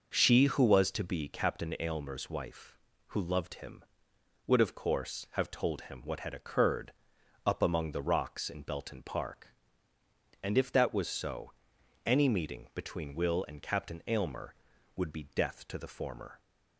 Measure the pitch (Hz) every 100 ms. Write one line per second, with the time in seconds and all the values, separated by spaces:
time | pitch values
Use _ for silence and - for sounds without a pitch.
0 | _ - - 120 139 - 120 98 95 -
1 | 92 85 71 - 92 - 82 82 80 78
2 | 69 67 - 78 60 - - _ _ _
3 | _ 107 87 92 87 - 62 53 - _
4 | _ _ _ _ - 120 107 - 85 71
5 | 67 - - - 90 - 87 73 - 65
6 | 69 80 - 69 - - 107 64 57 -
7 | _ _ _ _ - - 87 85 80 73
8 | 71 82 69 - - 76 73 71 - 64
9 | - 92 62 - - _ _ _ _ _
10 | _ _ _ _ 98 110 127 131 123 107
11 | 87 - 76 62 55 _ _ _ _ _
12 | - 135 143 101 71 60 55 - - 92
13 | 73 71 85 85 - 73 - 98 - 82
14 | - 113 85 58 52 - _ _ _ -
15 | 85 78 71 - 76 - - 80 73 -
16 | 73 58 55 - _ _ _